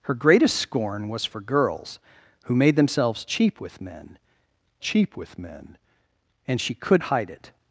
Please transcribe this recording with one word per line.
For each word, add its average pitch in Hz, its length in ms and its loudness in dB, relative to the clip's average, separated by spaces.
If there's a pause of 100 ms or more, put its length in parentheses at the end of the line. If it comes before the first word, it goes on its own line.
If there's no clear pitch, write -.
Her 139 100 -4
greatest 156 440 6
scorn 104 520 -4
was 110 160 -6
for - 160 -10
girls 107 580 -2 (460)
who 123 100 -2
made 143 200 4
themselves 135 500 0
cheap - 360 0
with - 200 -14
men 78 360 -14 (640)
cheap - 380 0
with - 220 -12
men; 80 380 -16 (720)
and 127 120 -2
she - 140 -6
could 170 300 2
hide 113 260 -2
it. - 220 -20 (180)